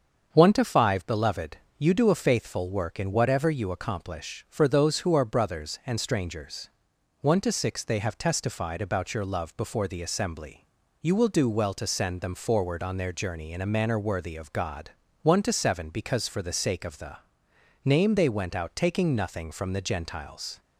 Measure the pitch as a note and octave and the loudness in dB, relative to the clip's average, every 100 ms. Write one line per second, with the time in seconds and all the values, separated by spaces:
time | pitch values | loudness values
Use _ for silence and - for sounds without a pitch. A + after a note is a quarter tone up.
0 | _ _ _ D#3 F3+ G#3+ A#3+ C#3+ A2 G2 | _ _ _ 8 8 8 4 4 4 2
1 | - G#2+ A2 F2+ D#2+ - _ _ D3 F#3+ | 0 0 0 0 -8 -12 _ _ 2 4
2 | A3+ E3+ D#3+ A#2 - - F2+ G2 E2+ - | 4 4 4 2 0 -6 -2 -2 -4 -4
3 | G2 G#2 A#2+ C3+ D#3+ D3 G2 F2+ - F2 | 0 2 4 4 0 0 -4 -4 -4 -6
4 | - D#2 - - _ - C#3+ C#3+ D3+ - | -8 -10 -10 -14 _ 2 4 6 4 2
5 | F3+ D#3 A#2 B2 G#2 E2+ D2+ - - A2+ | 2 2 2 0 0 -4 -8 -10 -6 -6
6 | - A2+ F2 E2 C#2+ - - _ _ _ | -2 -2 -2 -8 -12 -14 -16 _ _ _
7 | _ _ C#3 F3+ A#3+ - A#2+ - - A2 | _ _ 2 2 2 -2 -2 -4 -4 -2
8 | G#2+ - E3+ D3+ - - E2+ E2 G2 G2+ | -2 -2 -2 -2 -4 -4 -6 -4 -2 -2
9 | F2+ A2+ F#2+ F#2 E2 - A2+ A#2 G2 F2 | -2 -4 -4 -4 -6 -6 -4 -2 -2 -4
10 | E2+ - G2 D#2 D2+ - _ _ _ _ | -6 -4 -4 -6 -12 -16 _ _ _ _
11 | D#3 G3 A#3 E3 B2+ G#2+ G#2 F#2+ G2+ - | 0 2 2 4 2 2 0 -2 -4 -2
12 | F#2+ F2+ F#2 F2 - A2 F2+ E2+ F#2 F#2+ | -2 -2 -6 -6 0 0 0 -4 -4 -4
13 | F#2 F2+ G2 E2 D#2 F2 F#2+ A2 A2+ A2 | -4 -4 -6 -6 -8 -4 -2 0 2 0
14 | G#2 F#2+ E2+ D#2 D#2 - E2 D2 - _ | 0 -2 -4 -10 -6 -4 -4 -6 -14 _
15 | _ _ D3+ F#3+ G3+ - B2 F#2 D#2+ A2 | _ _ 4 4 2 0 0 0 -4 -8
16 | - A#2+ - G#2+ F2 - B2 F2+ F2 - | -2 -2 -2 -6 -4 -2 -2 -2 -6 -10
17 | D2 - _ _ _ _ _ _ C3+ C#3+ | -14 -14 _ _ _ _ _ _ 2 4
18 | G#3 G3+ D#3 G#2 F2+ F#2 E2+ - F3 F3+ | 4 4 2 2 -2 -4 -6 -2 -2 2
19 | F3 A#2+ F2+ F2+ D#2+ - F#2 G2 F#2+ F#2+ | 0 0 -2 -6 -10 -6 -4 -4 -2 -4
20 | E2 E2 C#2+ - - - _ | -4 -10 -10 -12 -12 -14 _